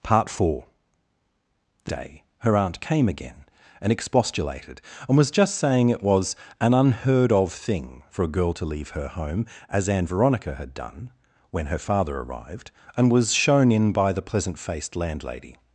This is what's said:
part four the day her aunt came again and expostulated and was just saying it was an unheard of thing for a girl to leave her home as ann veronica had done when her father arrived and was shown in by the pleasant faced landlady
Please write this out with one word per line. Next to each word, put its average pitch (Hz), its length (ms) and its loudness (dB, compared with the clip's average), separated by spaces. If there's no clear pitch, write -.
part 110 260 2
four 78 360 -2
the - 80 -8
day 71 360 -10
her 110 160 2
aunt 95 240 0
came 151 280 0
again 67 360 -8
and 107 100 0
expostulated 71 880 -2
and 135 80 4
was 147 140 6
just 196 260 2
saying 127 340 2
it 110 120 0
was 95 360 2
an 120 140 4
unheard 127 560 4
of 95 200 4
thing 65 560 -6
for - 140 -6
a 78 120 -2
girl 87 200 0
to - 120 -6
leave 76 240 -6
her 71 180 -8
home 85 400 -4
as 98 220 -2
ann 95 160 2
veronica 101 480 0
had 67 220 -12
done 65 360 -12
when 80 160 -4
her 78 140 -4
father 82 400 -2
arrived 62 500 -12
and 123 160 4
was 120 220 4
shown 139 380 4
in 107 200 4
by 98 200 2
the 92 100 -2
pleasant 95 380 -4
faced - 360 -8
landlady 67 600 -6